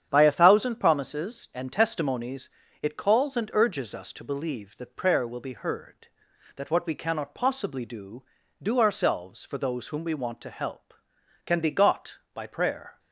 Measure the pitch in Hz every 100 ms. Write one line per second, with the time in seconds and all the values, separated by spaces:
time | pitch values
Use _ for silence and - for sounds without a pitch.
0 | _ 143 151 - 175 208 247 233 180 147
1 | 131 147 185 247 - 127 131 196 220 -
2 | 143 127 120 131 - _ _ _ 151 -
3 | 202 226 285 247 214 - 226 147 117 101
4 | 92 - 123 143 165 123 101 - 123 -
5 | 185 151 120 120 131 120 175 107 78 _
6 | - _ _ _ - - 139 170 170 147
7 | - 165 143 - 254 254 180 135 113 113
8 | 98 120 _ _ _ _ 151 254 214 -
9 | 165 98 90 101 - 135 135 123 - 151
10 | 165 156 123 117 123 - 135 - _ _
11 | _ _ _ _ - 170 156 135 196 -
12 | - - _ - 110 - 170 85 80 _
13 | _